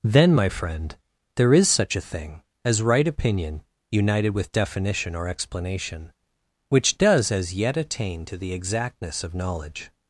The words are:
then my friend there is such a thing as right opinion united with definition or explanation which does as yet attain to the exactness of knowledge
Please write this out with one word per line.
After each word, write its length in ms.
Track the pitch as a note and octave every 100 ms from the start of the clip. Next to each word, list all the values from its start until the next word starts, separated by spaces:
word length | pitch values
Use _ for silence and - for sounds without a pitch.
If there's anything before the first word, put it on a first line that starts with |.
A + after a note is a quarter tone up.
then 300 | A2 B2 F3
my 140 | D3+ G2
friend 480 | - E2+ D#2+ D#2 - _ _ _ -
there 160 | B2
is 160 | D3+ G3
such 260 | - G2
a 60 | F#2+
thing 420 | - E2+ D#2 D#2 _ _
as 180 | A#2+ A2
right 240 | A2+ A#2+ D#3
opinion 560 | D3+ A#2+ G2 D#2 D2+ _ _ _
united 400 | G#2 G2+ G#2+ G#2+
with 220 | G2+ F#2
definition 640 | A2 G2 G2 G2 G#2 F2
or 140 | E2+ F2
explanation 840 | F2+ - F#2 F2+ F#2+ - D#2+ E2 _ _ _ _ _ _
which 280 | C3+ - -
does 340 | G3+ E3+ G#2
as 240 | G2 F2
yet 220 | F#2 A2+ D3+
attain 480 | D#3 - G2+ E2 E2
to 100 | F2+
the 160 | F#2
exactness 720 | F2+ F2+ A2+ A#2+ _ E2 -
of 100 | E2+
knowledge 560 | F2 F2+ E2+ D2+ - - _